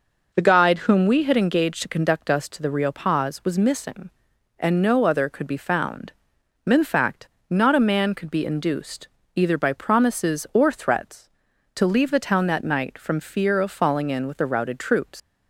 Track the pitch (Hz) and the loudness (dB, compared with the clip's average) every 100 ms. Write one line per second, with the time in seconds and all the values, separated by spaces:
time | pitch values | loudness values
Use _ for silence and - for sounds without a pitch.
0 | _ _ _ - 180 180 175 175 - 196 | _ _ _ 0 4 6 4 2 2 2
1 | 185 269 277 254 185 170 165 - - 160 | 4 2 2 0 2 0 -2 -4 -6 -2
2 | 160 160 - 143 - - 151 143 143 - | 0 -2 0 -2 -2 -6 -4 -2 -4 -2
3 | 196 151 135 - 180 175 220 285 - - | 0 0 -2 -4 -4 0 0 0 -8 -14
4 | 180 _ _ _ _ _ 170 175 196 254 | -20 _ _ _ _ _ 0 2 2 2
5 | 202 151 139 - 143 139 - 175 64 - | 2 0 -2 -6 -8 -6 -2 -2 -2 -8
6 | - _ _ _ _ _ - 269 311 156 | -16 _ _ _ _ _ 0 2 2 0
7 | 120 - - _ _ 180 233 285 214 202 | 0 -4 -20 _ _ 2 4 4 2 2
8 | 196 196 160 160 - 151 - 139 - - | 0 -4 -6 -4 -4 -4 -4 -4 -8 -18
9 | - _ _ - 175 165 139 139 - 220 | -20 _ _ -2 0 2 0 -2 2 4
10 | 247 - 170 151 - 220 302 - - 120 | 4 0 -2 -2 -2 2 2 0 0 0
11 | - - _ _ _ _ _ - 185 214 | -2 -20 _ _ _ _ _ -2 0 2
12 | 277 277 - 190 185 160 156 143 131 - | 2 -2 0 0 0 -2 -2 -2 -4 -8
13 | - 156 - 202 196 196 196 - 160 143 | -4 -4 -4 -4 -2 0 -4 0 0 0
14 | 147 131 131 143 139 120 120 123 - 214 | -2 -4 -6 -6 -2 -2 -4 -8 0 0
15 | - - _ _ | -2 -16 _ _